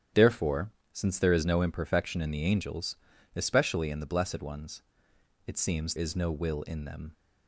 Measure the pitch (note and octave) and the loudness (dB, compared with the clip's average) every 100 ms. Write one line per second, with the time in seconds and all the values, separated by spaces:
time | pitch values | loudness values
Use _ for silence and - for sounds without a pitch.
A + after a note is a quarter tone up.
0 | _ G2+ A#2 A2+ D#2 C#2+ G2 _ _ - | _ 8 8 6 -2 -2 -4 _ _ -4
1 | G2 F2+ F#2 E2+ D#2+ F2 F2+ - D#2 F2 | -2 2 4 4 4 2 2 -2 0 0
2 | - F2 D#2 D2+ E2 G2+ - D#2+ - - | 0 -4 -4 -2 0 0 -2 -6 -8 -10
3 | _ - _ - - B2+ - F2+ D#2 D2+ | _ -20 _ -8 2 2 2 -2 -2 -4
4 | D2 F2 F2+ D2+ D2 C#2+ D#2 - _ _ | -2 -2 -2 -6 -8 -10 -12 -16 _ _
5 | _ _ _ _ - - - E2 D#2+ - | _ _ _ _ -10 -4 -2 -2 -2 -4
6 | E2 F2+ E2+ D2+ E2 D2+ - D#2+ C#2+ E2 | -2 0 -2 0 -2 -2 -4 -8 -8 -10
7 | D#2 - _ _ | -12 -14 _ _